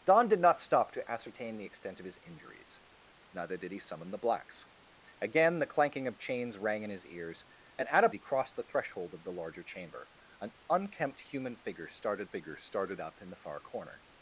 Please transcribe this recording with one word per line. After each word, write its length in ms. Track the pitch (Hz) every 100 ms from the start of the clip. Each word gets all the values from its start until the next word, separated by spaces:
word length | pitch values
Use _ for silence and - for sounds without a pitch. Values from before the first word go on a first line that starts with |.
Don 220 | - 202 240
did 120 | 196
not 200 | 175 -
stop 320 | - 143 107
to 200 | 131 113
ascertain 460 | 117 123 - 117 110
the 80 |
extent 340 | 98 - 101 92
of 60 |
his 120 | 92 -
injuries. 580 | 87 87 - - - - - - - - -
Neither 220 | 92 85
did 160 | 90 90
he 80 | 98
summon 300 | - 80 85
the 80 | 101
blacks. 500 | 117 107 - - - - - - - -
Again 380 | 107 151 165 170
the 80 | 139
clanking 400 | - 147 139 131
of 100 | 107
chains 400 | - 123 120 101
rang 240 | 107 107
in 80 | 107
his 160 | 98
ears, 400 | 64 85 82 82 - - - -
and 100 | 135
at 140 | 160
a 60 | 233
he 60 | 202
crossed 380 | - 135 - -
the 80 |
threshold 500 | - 139 - - 87
of 100 | 87
the 80 | 90
larger 300 | 90 82 85
chamber, 480 | 85 95 85 64 - - - -
An 100 | 104 - -
unkempt 640 | 180 202 - 143 - -
human 240 | 139 127 117
figure 320 | 113 85 78
started 400 | - 113 101
figure 340 | 98 98 80 73
started 420 | - 104 95 95
up 220 | 80 -
in 100 | 92
the 60 | 90
far 240 | 82 73
corner. 420 | - 214 113 - - -